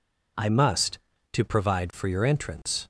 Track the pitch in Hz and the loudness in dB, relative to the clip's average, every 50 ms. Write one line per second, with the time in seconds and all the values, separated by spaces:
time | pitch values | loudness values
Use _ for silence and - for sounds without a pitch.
0 | _ _ _ _ _ _ _ - 107 107 110 120 143 127 87 82 - - - - | _ _ _ _ _ _ _ -4 0 2 4 4 4 4 2 0 -2 -4 -6 -12
1 | _ _ _ _ _ _ - - 107 - - 107 92 104 95 90 90 85 - - | _ _ _ _ _ _ -4 -4 -2 0 0 0 2 2 0 0 -2 -4 -6 -6
2 | - 98 92 92 110 135 151 143 - - 80 76 - - - - - | -4 -2 0 0 2 2 2 0 -2 -8 -10 -10 -6 -6 -6 -4 -4